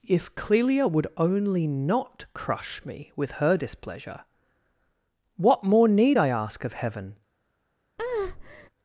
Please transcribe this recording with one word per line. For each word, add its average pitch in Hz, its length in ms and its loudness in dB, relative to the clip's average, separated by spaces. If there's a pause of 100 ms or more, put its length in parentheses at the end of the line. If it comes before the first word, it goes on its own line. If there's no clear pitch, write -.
If - 260 0
Clelia 254 540 2
would 156 180 2 (100)
only 185 520 0
not 151 680 -2
crush - 500 -6
me - 320 -14
with 143 180 -4
her 160 220 2
displeasure, - 680 -10 (1120)
what 202 260 2
more 220 240 6
need 226 300 4
I 156 140 4
ask 110 340 -4
of 120 100 -6
Heaven 104 440 -8 (1700)